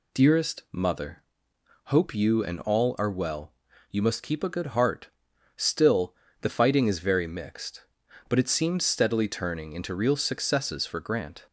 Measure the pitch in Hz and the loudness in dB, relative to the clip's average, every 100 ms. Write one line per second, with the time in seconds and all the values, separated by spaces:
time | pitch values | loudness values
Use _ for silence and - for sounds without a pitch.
0 | _ - 135 160 156 - _ 90 92 73 | _ 4 6 6 0 -10 _ -2 -2 -2
1 | 73 85 _ _ _ _ _ _ - 143 | -8 -12 _ _ _ _ _ _ 0 2
2 | 185 107 107 113 87 87 - 107 123 - | 2 0 2 2 0 -4 -2 0 0 0
3 | 104 92 82 76 76 _ _ _ _ 101 | -4 -2 -4 -4 -10 _ _ _ _ 0
4 | 110 - - 147 185 175 156 117 120 - | 0 -2 -6 -4 -2 -4 -4 0 0 0
5 | - _ _ _ _ - - - 151 101 | -14 _ _ _ _ -6 -6 4 6 6
6 | 90 _ _ _ 107 - 123 139 113 87 | 0 _ _ _ -6 2 4 4 2 0
7 | 92 92 85 87 78 - - - _ _ | 2 0 0 -8 -10 -12 -16 -16 _ _
8 | _ - _ 123 127 - 160 180 - - | _ -20 _ 0 2 0 0 0 -2 0
9 | 113 113 107 - 90 82 78 80 85 92 | 2 2 -2 -2 -4 -4 -6 -8 -6 -2
10 | 117 143 - - - 139 - 71 - 82 | 0 0 -2 -4 -2 -2 -2 -6 -6 -8
11 | - 113 73 - - | -4 -6 -6 -14 -20